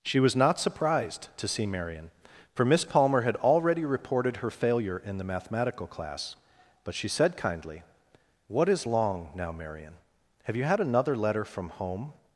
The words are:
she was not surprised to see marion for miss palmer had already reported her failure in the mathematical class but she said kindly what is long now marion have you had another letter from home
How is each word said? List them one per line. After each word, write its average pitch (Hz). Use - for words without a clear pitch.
she -
was 131
not 135
surprised 156
to -
see -
marion 85
for 127
miss 151
palmer 135
had 117
already 165
reported 127
her 117
failure 117
in 98
the 95
mathematical 95
class -
but 87
she -
said 175
kindly 80
what 151
is 190
long 104
now 87
marion 78
have 110
you 123
had 180
another 131
letter 107
from 92
home 101